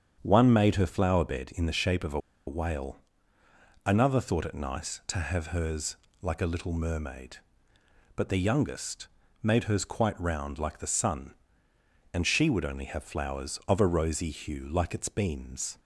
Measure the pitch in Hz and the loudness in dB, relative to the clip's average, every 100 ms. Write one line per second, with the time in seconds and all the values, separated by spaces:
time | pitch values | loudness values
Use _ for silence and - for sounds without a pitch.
0 | _ _ - 104 127 113 104 101 90 - | _ _ 4 8 8 8 6 4 0 2
1 | 92 92 73 65 65 - 82 - 98 92 | 4 4 2 -4 -6 -2 -2 0 0 0
2 | 80 73 - _ - 76 82 76 67 - | -2 -6 -6 _ -8 -4 -4 -4 -6 -12
3 | _ _ _ _ _ _ _ _ - 101 | _ _ _ _ _ _ _ _ 2 4
4 | 135 131 - 85 82 73 69 67 - - | 4 2 0 -2 -2 -6 -6 -6 -8 -12
5 | - 95 73 90 80 90 80 80 - - | -8 -6 -2 -4 -2 -4 -2 -4 -6 -10
6 | _ _ 90 80 87 85 90 85 82 80 | _ _ -6 -2 -2 -2 -4 -2 -2 -4
7 | 73 65 64 - _ _ _ _ _ _ | -6 -10 -16 -20 _ _ _ _ _ _
8 | _ - 101 95 92 143 117 64 - - | _ -6 0 2 2 2 0 -4 -10 -12
9 | - _ _ _ 107 113 - 104 - - | -16 _ _ _ 2 2 4 0 -2 0
10 | 110 - 85 78 71 71 76 - - - | 0 0 -2 -2 -4 -4 -6 -6 -6 -2
11 | 113 71 67 _ _ _ _ _ _ _ | -2 -4 -10 _ _ _ _ _ _ _
12 | _ - 85 - 156 104 73 67 67 78 | _ -2 0 2 2 2 -2 -6 -6 -8
13 | - 78 69 67 69 - - 95 98 85 | -6 -6 -4 -6 -8 -10 0 4 4 4
14 | 80 78 82 - - 71 67 85 85 - | 2 0 -4 -6 -8 -8 -2 -2 0 -4
15 | - - 98 71 64 65 - - | -6 -2 -2 -4 -10 -10 -10 -10